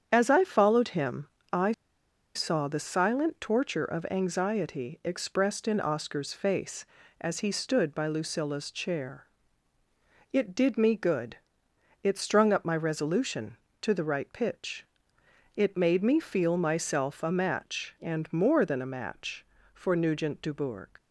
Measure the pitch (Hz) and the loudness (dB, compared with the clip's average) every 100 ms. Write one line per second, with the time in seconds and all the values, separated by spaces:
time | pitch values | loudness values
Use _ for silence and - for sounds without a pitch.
0 | _ 233 233 294 381 - 208 233 240 175 | _ 4 6 4 6 6 6 6 2 0
1 | 135 131 147 _ _ 180 196 226 _ _ | -2 -4 -10 _ _ 0 0 -2 _ _
2 | _ _ _ - - 160 143 151 - 185 | _ _ _ -8 -2 -2 0 -4 -2 0
3 | 190 254 320 - - 220 277 165 143 165 | 2 2 -2 -4 0 0 0 -2 -2 -4
4 | 165 190 185 175 185 220 160 147 123 165 | -4 -2 0 0 -2 -2 -4 -6 -8 -6
5 | 170 175 - - 196 - - 214 - 151 | -6 -6 -4 0 0 0 -2 0 0 -2
6 | - 147 139 - 202 180 - - - - | -4 -6 -6 -4 0 0 -4 -14 -16 -20
7 | - _ 165 165 208 196 - 262 156 156 | -20 _ -8 -4 -4 -4 0 0 0 -2
8 | 156 156 160 - 147 143 - - - 170 | -2 -2 -4 -4 -4 -4 -8 -8 -4 -4
9 | 131 135 _ _ _ _ _ _ _ _ | -6 -12 _ _ _ _ _ _ _ _
10 | _ _ _ 269 214 180 262 226 220 220 | _ _ _ 0 0 2 2 4 2 4
11 | 175 139 117 - _ _ _ _ _ _ | 0 0 -4 -14 _ _ _ _ _ _
12 | 196 196 - 208 214 202 170 160 160 156 | -2 -2 2 4 6 4 0 -2 -2 -2
13 | 151 190 269 135 107 - _ _ - 180 | 0 0 -2 -6 -8 -14 _ _ -2 0
14 | 156 139 - - 220 - - - - _ | 0 -2 -4 -4 -4 -4 -10 -12 -16 _
15 | _ _ _ _ _ - 202 185 170 180 | _ _ _ _ _ -2 0 2 2 4
16 | 214 311 - 196 170 175 156 165 - 151 | 4 2 0 0 2 2 0 0 -2 -2
17 | 135 - 160 180 185 135 - - - _ | -2 -4 -2 0 0 -2 -6 -10 -10 _
18 | 165 160 156 165 214 320 180 131 131 131 | -6 -6 -2 2 4 4 2 -2 -4 -6
19 | 98 - - - _ _ _ _ - 175 | -8 -8 -12 -14 _ _ _ _ 0 2
20 | 165 151 156 - 160 143 139 101 - - | 2 0 -4 -4 -8 -4 -4 -6 -12 -20
21 | _ | _